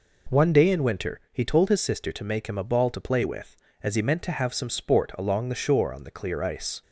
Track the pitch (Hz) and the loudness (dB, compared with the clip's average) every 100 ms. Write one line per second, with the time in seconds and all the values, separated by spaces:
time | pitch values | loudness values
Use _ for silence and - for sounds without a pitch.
0 | _ _ - 131 170 147 175 185 131 - | _ _ 0 2 6 6 6 4 0 0
1 | - - _ - 123 156 190 170 - 110 | -4 -8 _ -4 2 4 4 2 0 -4
2 | - - 104 110 - 101 110 120 123 98 | -4 -6 -4 -4 -4 -6 0 0 0 -2
3 | - 127 92 53 - _ _ _ 110 104 | -2 -2 0 -4 -12 _ _ _ -2 0
4 | 113 170 - 151 127 - 123 - - 120 | 0 -2 -2 -4 -4 -4 -6 -8 4 4
5 | - - 98 101 123 123 - 135 82 69 | 4 -4 -2 0 -2 -4 2 2 2 -4
6 | 65 - 92 80 90 76 - - _ | -14 -8 -4 -2 -2 -4 -8 -10 _